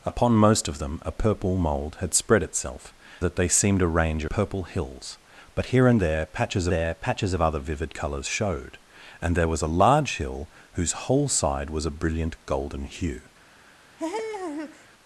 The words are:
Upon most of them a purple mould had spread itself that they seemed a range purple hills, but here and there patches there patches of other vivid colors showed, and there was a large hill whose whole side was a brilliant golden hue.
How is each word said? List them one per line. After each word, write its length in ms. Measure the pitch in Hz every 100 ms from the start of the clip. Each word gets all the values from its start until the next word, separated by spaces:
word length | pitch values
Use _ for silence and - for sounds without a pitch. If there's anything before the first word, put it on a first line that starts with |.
Upon 300 | - - 120
most 340 | 113 107 110 -
of 120 | 73
them 200 | 71 80
a 80 | -
purple 460 | - 110 98 98 92
mould 400 | 82 71 76 -
had 160 | 87
spread 260 | - - 110
itself 540 | 80 - 73 65 - - - -
that 180 | 90 -
they 100 | 90
seemed 340 | - 104 98
a 60 | 90
range 380 | 82 80 78 76
purple 340 | - 98 98
hills, 540 | 90 98 71 67 - - _ - - -
but 100 | -
here 220 | 127 127
and 120 | 117
there 260 | 85 78 78
patches 420 | - 117 104 87
there 240 | 85 82
patches 400 | 82 - 117 101
of 80 | 90
other 180 | 80 78
vivid 340 | 67 73 78
colors 340 | - 78 71 -
showed, 520 | - 104 76 62 - _ - - -
and 140 | 85
there 140 | 87 82
was 120 | 80
a 60 | 78
large 500 | 85 107 147 135 -
hill 320 | 65 67 - - -
whose 200 | - 82
whole 360 | - - 135 143
side 400 | - 80 69 73
was 160 | 78
a 60 | 78
brilliant 520 | 73 82 80 80 - -
golden 380 | 67 71 71
hue. 440 | 67 - 85 62 - - - - - - - - 320 427 440 427 359 294 302 - - -